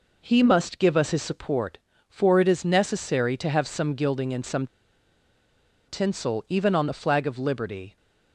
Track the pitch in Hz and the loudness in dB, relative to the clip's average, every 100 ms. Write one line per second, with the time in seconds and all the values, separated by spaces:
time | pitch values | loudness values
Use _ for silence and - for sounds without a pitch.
0 | _ _ - 240 247 180 - - 180 160 | _ _ 0 4 6 4 2 2 2 4
1 | 147 151 - - - 135 101 - _ _ | 0 -2 -4 -10 -4 -2 -4 -10 _ _
2 | _ - 196 185 185 180 180 185 202 202 | _ 0 4 4 4 2 2 0 0 -6
3 | - 139 120 127 165 151 135 - 151 131 | -2 -2 0 -2 0 -2 -2 -4 -4 -2
4 | 143 131 131 127 127 139 131 _ _ _ | -2 -2 -4 -6 -4 -6 -6 _ _ _
5 | _ _ _ _ _ _ _ _ _ - | _ _ _ _ _ _ _ _ _ -4
6 | 196 - 131 110 - 190 202 175 147 143 | -4 -2 -4 -4 -4 -2 0 0 -2 -4
7 | 160 147 143 123 135 123 107 98 95 _ | 0 0 -2 -4 -4 -4 -6 -8 -14 _
8 | _ _ _ | _ _ _